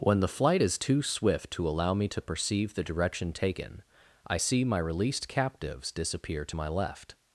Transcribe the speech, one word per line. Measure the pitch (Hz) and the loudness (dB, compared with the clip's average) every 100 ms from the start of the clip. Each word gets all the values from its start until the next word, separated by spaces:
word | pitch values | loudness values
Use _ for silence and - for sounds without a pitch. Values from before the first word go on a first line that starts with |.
When | 101 101 | 4 4
the | 92 | 2
flight | - 139 185 | 4 4 4
is | 104 - | 2 2
too | - 139 | 2 2
swift | 143 - 104 80 - | 2 2 2 2 -4
to | - 82 | -2 0
allow | 78 87 | 2 2
me | 98 104 | 2 0
to | - | -2
perceive | - 80 - 101 104 | -6 -6 0 0 0
the | - | -2
direction | 85 82 87 - 85 | -2 0 0 0 -4
taken, | - 95 92 87 - _ _ - _ - | 0 -2 -2 -8 -14 _ _ -20 _ -4
I | 120 | -2
see | - 127 | 2 2
my | 127 95 | 2 2
released | 82 82 117 139 - | 0 0 0 -2 -4
captives | - 92 - 73 67 - | -2 -2 -4 -8 -8 -8
disappear | - 80 - - 78 | -4 -4 -6 -6 -6
to | 73 | -4
my | 80 76 | -6 -2
left. | 87 87 - - - _ | -2 -4 -6 -18 -20 _